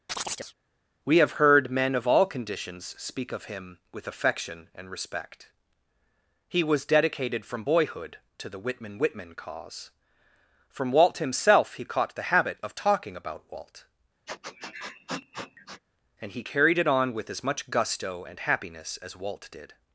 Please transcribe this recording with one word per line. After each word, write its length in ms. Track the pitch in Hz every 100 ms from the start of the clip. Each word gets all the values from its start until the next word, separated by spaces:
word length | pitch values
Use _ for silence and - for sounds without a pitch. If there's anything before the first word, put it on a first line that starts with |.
| - - 202 - - _ _ _ _ _
We 140 | - 165
have 140 | 143
heard 400 | - 147 143 127
men 240 | 131 131 131
of 100 | 123
all 200 | 143 190
conditions 680 | 131 104 95 - 90 - -
speak 360 | - - 123
of 140 | 113 -
him 340 | 101 92 87 _
with 140 | 110 104
affection 640 | - 135 - - 85 82
and 160 | - 92
respect. 640 | 92 - 85 - - - _ _ _ _ _ _ _ _ _ _
He 140 | 180
was 240 | 156 147 -
dedicated 580 | 151 151 - 127 117
from 200 | 107 120
boyhood 560 | 110 165 156 - 80 - _ -
to 140 | 107
the 80 | 95
Whitman 400 | 113 127 110 101
Whitman 360 | 151 107 87
cause. 580 | 85 - 80 85 - - _ _ _ _ _ _ _ _
From 240 | - 127
Walt 240 | 135 170 -
himself 580 | 139 123 - 190 117
he 120 | - 120
caught 280 | - 117 -
the 140 | -
habit 280 | 180 120 90
of 120 | 107
talking 420 | - 202 202 - 87
about 340 | 82 78 _
Walt, 360 | 76 - - _ _ _ _ - - - - - - - - - - _ - - - - - _ _ _ _
and 120 | 107
he 100 | 113
carried 380 | 107 143 156 175
it 80 | 160
on 260 | 131 127
with 160 | 110 104
as 140 | 95
much 260 | 131 147 -
gusto 540 | 120 107 - 98 90
and 160 | 80 90
happiness 580 | - 135 92 80 - -
as 180 | 92
Walt 320 | 92 98 98 -
did. 240 | 78 71 - _